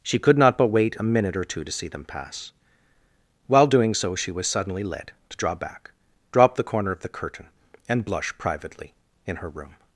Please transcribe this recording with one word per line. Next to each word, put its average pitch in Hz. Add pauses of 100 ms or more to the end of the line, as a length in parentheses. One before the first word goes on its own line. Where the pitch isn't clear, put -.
She -
could 143
not 131
but 127
wait 110
a -
minute 110
or 92
two -
to 71
see -
them 76
pass. - (960)
While 135
doing 120
so 92
she -
was 90
suddenly 98
led 90 (180)
to -
draw 85
back, - (400)
drop 127
the 127
corner 101
of 90
the -
curtain, - (400)
and 120
blush 90
privately 76 (340)
in 87
her 85
room. 73 (200)